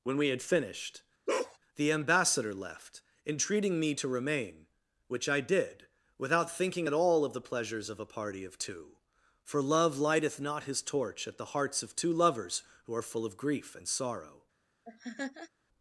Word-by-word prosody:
When 130 Hz, +2 st, -1 dB
we 145 Hz, -1 st, +4 dB
had 125 Hz, -1 st, 0 dB
finished, 180 Hz, +5 st, -1 dB, 0.7 s
the 150 Hz, +1 st, +3 dB
ambassador 155 Hz, -, +5 dB
left, 95 Hz, -, -12 dB, 0.2 s
entreating 175 Hz, +5 st, +2 dB
me 150 Hz, -2 st, +2 dB
to 140 Hz, 0 st, -2 dB
remain, 125 Hz, -, -2 dB, 0.4 s
which 125 Hz, +3 st, -2 dB
I 140 Hz, -1 st, +4 dB
did, -, -, 0 dB, 0.3 s
without 170 Hz, 0 st, +2 dB
thinking 180 Hz, -1 st, 0 dB
at 145 Hz, -2 st, +1 dB
all 165 Hz, -1 st, +6 dB
of 135 Hz, -, -2 dB
the 125 Hz, -, -7 dB
pleasures 110 Hz, -3 st, -4 dB
of 110 Hz, 0 st, -10 dB
a 110 Hz, -, -7 dB
party 105 Hz, -3 st, -7 dB
of 95 Hz, -, -14 dB
two, -, -, -7 dB, 0.5 s
for 145 Hz, -, 0 dB
Love 155 Hz, 0 st, +4 dB
lighteth 150 Hz, -1 st, +3 dB
not 145 Hz, +1 st, -3 dB
his 135 Hz, -2 st, -1 dB
torch -, -, -3 dB
at -, -, -12 dB
the -, -, -10 dB
hearts -, -, +1 dB
of -, -, -14 dB
two 170 Hz, -, +1 dB
lovers 170 Hz, 0 st, +3 dB, 0.2 s
who 115 Hz, -, -7 dB
are 115 Hz, -1 st, -2 dB
full 115 Hz, -1 st, -4 dB
of 105 Hz, -5 st, -7 dB
grief 140 Hz, -1 st, -3 dB
and -, -, -13 dB
sorrow. -, -, -3 dB
145 Hz, 170 wpm, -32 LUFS, 120-165 Hz, 0.7 s, all